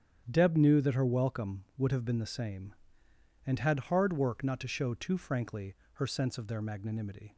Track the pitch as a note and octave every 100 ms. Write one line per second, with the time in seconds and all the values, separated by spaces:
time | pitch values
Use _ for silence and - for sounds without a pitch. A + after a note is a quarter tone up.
0 | _ _ A#2 D3 F3 D#3+ D3 D3 C#3 B2+
1 | B2+ B2 C3 - G2+ G2 - - C3 C3
2 | A#2 A#2 A2 - A2 F#2+ G2 - - -
3 | _ _ _ _ - B2+ C#3 C#3+ - F3+
4 | G3 D#3+ C3 A2 C3+ B2+ B2 - C3 A#2
5 | - F#3 - B2+ A2+ G#2+ G2 - _ -
6 | C3+ - C3 - G#2+ A2+ G#2+ G#2 A2 A2
7 | G#2 G2 G#2